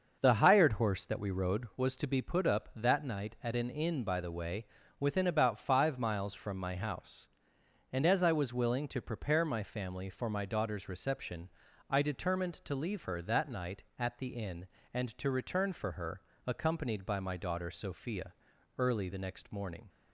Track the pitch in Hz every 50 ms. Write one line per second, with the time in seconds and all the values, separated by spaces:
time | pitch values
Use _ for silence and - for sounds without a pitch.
0 | _ _ _ _ - 127 117 101 139 175 208 208 175 139 110 - 117 104 95 -
1 | - - 120 95 104 101 92 95 92 90 98 117 120 - - - 127 131 - -
2 | - 127 135 131 117 - - 180 180 151 104 110 - - - 113 107 120 139 147
3 | 151 135 107 98 101 107 - - - 120 113 120 120 123 - 151 156 170 170 143
4 | 110 98 92 90 87 87 85 85 82 85 90 107 - _ - - - - _ _
5 | 139 143 - 190 185 180 156 151 131 120 104 - - - 135 131 151 160 135 127
6 | 123 110 107 101 98 104 - - - 107 95 95 92 90 92 92 95 110 92 85
7 | - - - - - _ _ _ _ _ _ _ _ _ _ _ _ _ - 131
8 | 139 170 196 180 180 170 165 151 143 120 123 123 120 117 120 135 151 139 - 123
9 | - - 113 - - - 151 160 170 160 127 110 101 - - 110 98 92 92 92
10 | 95 95 - - 123 113 107 101 101 95 113 107 110 107 107 101 - - 90 -
11 | - 135 135 - - - 90 82 85 87 - - - - - - - _ 139 143
12 | 143 147 135 - - 185 185 185 185 175 170 - - - 143 135 143 185 208 190
13 | - - 87 87 85 98 113 131 - 160 120 98 87 87 101 - - _ _ -
14 | 120 120 - - 135 123 - 123 110 98 87 85 92 - _ - _ _ - 127
15 | 127 117 - - - 139 131 127 123 - - 185 196 202 180 - - 95 80 -
16 | 87 82 92 98 _ _ _ _ _ 127 123 - - 160 170 - - 123 110 98
17 | 95 - 104 98 95 92 92 87 92 90 85 85 87 85 - - - 98 87 -
18 | - 123 110 90 82 90 - _ _ _ _ _ _ _ _ - 127 127 120 107
19 | 95 92 95 95 95 92 - - - - 104 101 101 92 85 85 - 101 _ _
20 | _ _